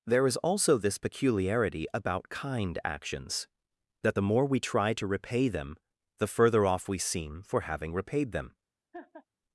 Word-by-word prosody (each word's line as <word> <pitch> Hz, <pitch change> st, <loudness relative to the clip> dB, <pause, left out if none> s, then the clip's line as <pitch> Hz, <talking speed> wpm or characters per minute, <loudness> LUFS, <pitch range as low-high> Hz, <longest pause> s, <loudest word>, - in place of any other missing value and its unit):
There 125 Hz, +3 st, +4 dB
is 130 Hz, -, +3 dB
also 185 Hz, +4 st, +4 dB
this 100 Hz, -1 st, 0 dB
peculiarity 100 Hz, -, 0 dB
about -, -, -3 dB
kind 110 Hz, -11 st, -4 dB
actions, 65 Hz, -, -4 dB, 0.5 s
that -, -, +2 dB
the -, -, 0 dB
more 110 Hz, +7 st, +4 dB
we 135 Hz, -3 st, +1 dB
try 105 Hz, +2 st, +1 dB
to 105 Hz, -, -4 dB
repay 120 Hz, +6 st, 0 dB
them, 75 Hz, -, -7 dB, 0.4 s
the 105 Hz, -, +1 dB
further 115 Hz, -1 st, +5 dB
off 90 Hz, -1 st, 0 dB
we 95 Hz, -2 st, -3 dB
seem 80 Hz, -2 st, -3 dB
for 105 Hz, -, -1 dB
having 80 Hz, +2 st, -6 dB
repaid 145 Hz, +10 st, -2 dB
them. -, -, -7 dB
105 Hz, 155 wpm, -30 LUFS, 95-125 Hz, 0.5 s, further